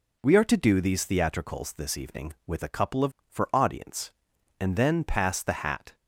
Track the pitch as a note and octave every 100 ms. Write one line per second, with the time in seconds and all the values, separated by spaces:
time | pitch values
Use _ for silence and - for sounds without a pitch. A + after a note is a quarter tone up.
0 | _ _ C3 G3 A3 A3 A2+ F#2+ F#2 F#2
1 | - F#2 D#2+ F2 D2+ B1+ - - D2 D2
2 | C2 - D2 - - E2 - - G2 C3+
3 | C#3 - _ - G#2 C3 B2 - - -
4 | - _ _ _ _ _ F#2+ F#2 C3+ E3
5 | - A2 F#2+ - - F2+ D2+ C#2 - _